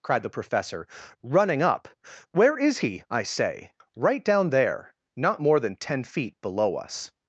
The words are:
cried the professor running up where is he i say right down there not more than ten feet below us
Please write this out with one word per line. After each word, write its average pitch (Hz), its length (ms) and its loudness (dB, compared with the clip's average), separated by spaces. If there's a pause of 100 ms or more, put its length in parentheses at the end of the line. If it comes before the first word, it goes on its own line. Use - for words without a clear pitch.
cried 123 220 -2
the 110 60 -8
professor 101 580 -4 (360)
running 156 380 2
up 165 260 0 (440)
where 247 260 4
is 277 220 0
he 101 320 -4
i 113 140 -2
say - 480 -4 (240)
right 196 280 0
down 180 260 2
there 131 440 0 (220)
not 147 240 0
more 151 200 4
than 101 160 -4
ten 131 280 -6
feet - 380 -8
below 98 340 0
us - 360 -12 (160)